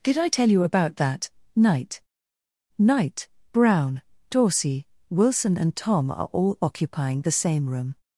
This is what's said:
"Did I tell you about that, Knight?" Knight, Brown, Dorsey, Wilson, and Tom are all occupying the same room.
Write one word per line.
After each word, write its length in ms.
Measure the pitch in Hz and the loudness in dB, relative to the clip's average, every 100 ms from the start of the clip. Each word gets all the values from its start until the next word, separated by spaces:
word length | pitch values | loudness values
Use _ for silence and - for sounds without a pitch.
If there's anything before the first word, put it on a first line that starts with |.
"Did 140 | - 277 | 0 0
I 120 | 339 | 0
tell 220 | - 240 | 2 4
you 140 | 196 | 4
about 320 | 175 196 160 - | 4 2 0 0
that, 340 | 135 131 - - - | -2 -2 -10 -16 -6
Knight?" 460 | - 220 143 - - _ _ _ _ _ _ _ - | 2 2 2 -4 -16 _ _ _ _ _ _ _ 0
Knight, 500 | 208 277 156 - - _ _ | 2 2 -2 -6 -16 _ _
Brown, 500 | 233 240 180 139 131 _ _ _ | 2 4 4 0 -4 _ _ _
Dorsey, 560 | 254 226 - 147 135 - _ _ | 0 2 0 -4 -6 -10 _ _
Wilson, 460 | 175 233 254 220 175 | 0 0 0 -2 0
and 160 | 165 | -2
Tom 360 | - 214 190 135 | -2 -2 0 0
are 160 | - - | -4 -4
all 240 | 175 190 196 | -2 -2 -2
occupying 600 | 156 - 156 - 135 131 | -4 -4 -6 -4 -4 -2
the 100 | 160 | -2
same 360 | - 175 156 135 | -2 0 -2 -2
room. 280 | 127 127 - _ | -4 -6 -10 _